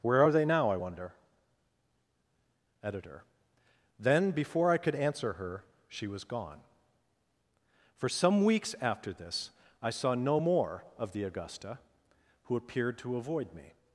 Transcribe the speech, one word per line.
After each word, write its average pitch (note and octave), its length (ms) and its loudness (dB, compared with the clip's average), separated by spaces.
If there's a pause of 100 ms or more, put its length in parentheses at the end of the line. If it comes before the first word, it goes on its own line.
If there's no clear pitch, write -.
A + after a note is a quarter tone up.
Where B2+ 220 6
are D3+ 100 8
they D3+ 140 4
now, D#3 240 4
I F#2+ 80 2
wonder? F2+ 400 -8 (1700)
Editor. F2+ 420 -10 (760)
Then, D3+ 320 4
before E3 400 2
I E3+ 60 4
could E3 180 0
answer C#3+ 380 -2
her, F#2 320 -8 (240)
she - 180 -8
was G2+ 180 -8
gone. E2 360 -8 (1300)
For C3 140 -4
some G3 360 4
weeks A3 360 2
after G#2+ 320 -2
this - 380 -10 (300)
I A2+ 80 -2
saw B2+ 240 0
no C3+ 260 2
more D#3 480 0 (120)
of A2 160 -6
the G#2 100 -4
Augusta, F#2+ 560 -10 (640)
who B2 120 -2
appeared A#2+ 440 -2
to B2 160 -6
avoid B2 380 -4
me. E2 180 -18 (220)